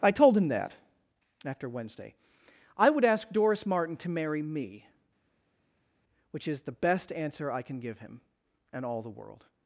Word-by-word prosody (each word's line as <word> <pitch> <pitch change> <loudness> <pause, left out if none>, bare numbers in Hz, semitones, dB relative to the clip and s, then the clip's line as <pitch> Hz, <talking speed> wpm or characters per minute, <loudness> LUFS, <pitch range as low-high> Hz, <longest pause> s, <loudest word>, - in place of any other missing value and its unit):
"I 200 - +7
told 270 +2 +8
him 200 -5 +4
that, - - -3 0.7
after 135 0 -8
Wednesday, 120 -2 -11 0.6
I 280 - +8
would 285 -4 +4
ask 220 -1 +2
Doris 215 -1 +2
Martin 170 -4 -1
to 175 - -8
marry 155 -3 -2
me, 140 -10 -8 1.4
which - - -9
is 145 -4 -4
the - - -10
best 180 +7 0
answer 150 -2 -5
I 130 - -4
can 130 +1 -10
give 115 -2 -10
him 120 +2 -18 0.5
and 125 - -8
all 120 -2 -5
the 115 - -12
world." 105 - -18
155 Hz, 170 wpm, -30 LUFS, 125-190 Hz, 1.4 s, told